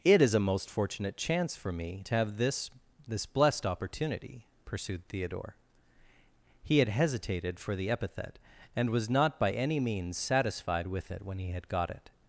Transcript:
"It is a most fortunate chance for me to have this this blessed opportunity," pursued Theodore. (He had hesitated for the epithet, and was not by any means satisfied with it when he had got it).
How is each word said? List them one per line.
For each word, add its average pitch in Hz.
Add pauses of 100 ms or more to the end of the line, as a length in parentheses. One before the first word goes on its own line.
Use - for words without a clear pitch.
"It 190
is 127
a 110
most 98
fortunate 101
chance 170
for -
me 87
to -
have 107
this 120 (380)
this 110
blessed 143
opportunity," 110 (220)
pursued 92
Theodore. 92 (1040)
(He 151
had 123
hesitated 101
for -
the 95
epithet, - (380)
and 120
was 110
not 143
by 101
any 139
means 95
satisfied 95
with 92
it 92
when 95
he 92
had 90
got 87
it). - (180)